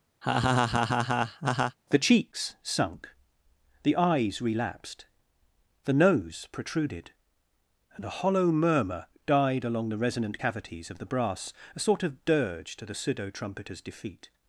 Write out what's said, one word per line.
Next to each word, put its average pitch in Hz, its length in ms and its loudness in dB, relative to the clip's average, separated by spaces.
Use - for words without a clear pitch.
The 143 80 6
cheeks - 640 2
sunk, 87 460 -4
the 147 140 2
eyes 143 460 2
relapsed, 110 640 -4
the 139 80 2
nose 139 580 4
protruded, 120 600 -4
and 98 100 -10
a 107 60 -6
hollow 185 420 2
murmur 151 540 2
died 135 400 2
along 117 240 -2
the 107 100 -4
resonant 117 400 -2
cavities 101 540 -6
of 92 80 -12
the 107 80 -10
brass 113 480 -4
a - 40 -10
sort 202 220 0
of 151 240 -6
dirge 110 520 0
to 104 100 -14
the 98 80 -10
pseudo 113 340 -4
trumpeter's 98 520 -10
defeat. - 500 -14